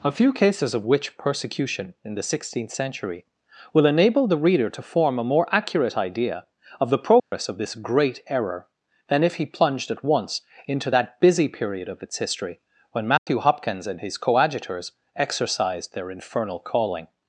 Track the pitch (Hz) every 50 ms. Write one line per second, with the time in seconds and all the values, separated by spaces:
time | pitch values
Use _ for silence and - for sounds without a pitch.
0 | - 185 175 - 233 277 262 - 208 202 196 - 151 120 113 117 101 113 135 139
1 | - - _ - - 143 139 - - 113 - - 139 120 - - 98 92 90 _
2 | _ 107 104 104 98 - - 143 - - - 123 113 110 - - 135 135 135 -
3 | - 95 87 90 _ _ _ _ _ _ - - - - _ 160 147 147 147 160
4 | 180 233 226 285 269 208 175 147 151 175 190 147 113 101 - - - - - 170
5 | 160 143 127 120 117 120 139 160 170 - - 208 214 - - 170 131 107 - 113
6 | 98 92 90 113 123 110 85 87 _ _ _ _ _ - - - 135 120 135 127
7 | - - 220 247 - _ 101 - - - 101 98 110 - - 113 104 107 120 139
8 | 147 135 123 - _ - 143 127 110 92 87 90 - _ _ _ _ _ _ _
9 | _ _ 147 143 160 175 - - 156 135 - - 170 147 135 123 - - 113 -
10 | - 139 151 131 98 82 - - _ _ _ - - - 139 139 - 135 131 127
11 | 123 - _ _ - 180 175 165 156 135 - - 120 104 98 92 90 98 92 -
12 | - - - - 110 - - - 101 90 87 _ _ _ _ _ _ _ _ 117
13 | 107 110 139 151 _ - 143 110 - 143 147 - - 113 98 92 87 104 92 85
14 | - 98 - - - - 117 123 147 156 143 117 - - 92 90 87 - _ _
15 | _ _ _ - 143 - - - 123 110 - - 107 92 - - - - - 107
16 | 90 92 92 92 - - - 123 110 101 90 85 _ - - 120 113 104 90 82
17 | 82 _ _ _ _